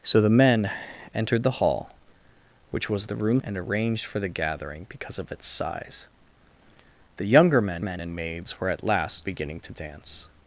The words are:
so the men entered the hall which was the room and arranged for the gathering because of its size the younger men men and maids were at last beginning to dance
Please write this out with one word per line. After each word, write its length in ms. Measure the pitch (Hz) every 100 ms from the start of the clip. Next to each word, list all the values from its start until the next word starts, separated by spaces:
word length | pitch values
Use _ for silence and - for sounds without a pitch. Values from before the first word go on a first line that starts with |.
so 160 | - 110
the 100 | 107
men 400 | 117 131 113 101 - - - -
entered 280 | 113 110 117
the 140 | 123 -
hall 340 | 87 60 - - - _ - _ _ _ _
which 180 | 113 -
was 160 | 101
the 100 | 104
room 240 | 110 107 127
and 160 | - 98
arranged 480 | 87 104 113 113 -
for 120 | 107
the 120 | 98
gathering 560 | 82 78 76 73 76 -
because 300 | - - -
of 120 | 82
its 160 | - -
size 600 | - 78 - - - - _ _ _ _ _ - - - _ _ -
the 80 | 101
younger 340 | 131 175 139
men 240 | 101 85
men 220 | 101 87
and 160 | 85
maids 400 | 85 82 82 87 -
were 80 | 95
at 160 | 82
last 420 | 107 98 76 -
beginning 360 | - 87 73 80
to 120 | -
dance 540 | 87 76 73 - - - _